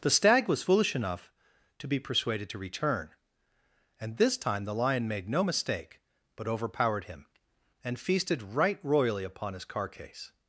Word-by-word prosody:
The 145 - +2
Stag 225 - +7
was - - +1
foolish 195 +1 +4
enough 90 -8 -5 0.5
to 150 - -9
be 140 -1 0
persuaded 115 -6 -1
to 105 - -8
return, 95 -1 -2 0.9
and 110 +1 -8
this 250 +2 +4
time 100 - -2
the 105 +1 -5
Lion 120 0 +1
made 105 -3 -5
no 165 - +2
mistake, 180 -3 -2 0.3
but 110 0 -7
overpowered 115 -3 -1
him, 75 -5 -15 0.5
and 125 0 -5
feasted 180 - 0
right 150 - +1
royally 130 -9 +2
upon 95 +1 -7
his 90 -1 -10
carcase. - - -9
115 Hz, 160 wpm, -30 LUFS, 105-150 Hz, 0.9 s, Stag